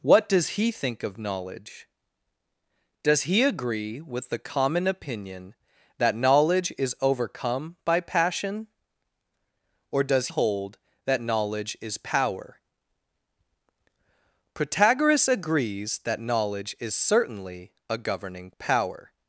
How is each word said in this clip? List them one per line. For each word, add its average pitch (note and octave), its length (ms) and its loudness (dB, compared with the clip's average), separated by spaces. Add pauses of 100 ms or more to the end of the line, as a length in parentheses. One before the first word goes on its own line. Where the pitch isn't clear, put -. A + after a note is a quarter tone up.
What F#3+ 260 6
does F3+ 220 2
he A3+ 220 0
think B2 320 -6
of G2+ 140 -6
knowledge? G2+ 720 -8 (1160)
Does D3+ 200 4
he F#3+ 200 2
agree B2 580 -2
with B2+ 280 -6
the A#2 100 -4
common D3+ 480 0
opinion G2+ 680 -6 (420)
that A#2 180 2
knowledge D3+ 600 4
is C3 240 0
overcome C3+ 840 0
by E3+ 140 4
passion? F#3+ 680 -2 (1200)
or C#3 120 0
does C3+ 240 2
hold G#2 520 0 (280)
that C3 140 2
knowledge G#2+ 600 -2
is A2 160 -8
power? - 640 -4 (1900)
Protagoras B3+ 720 2
agrees C#3+ 760 -2
that A2+ 160 -2
knowledge G#2+ 580 -2
is A2+ 160 -6
certainly F#2+ 760 -2 (160)
a A2+ 100 -2
governing F#2 600 -8
power. A2+ 520 -2 (180)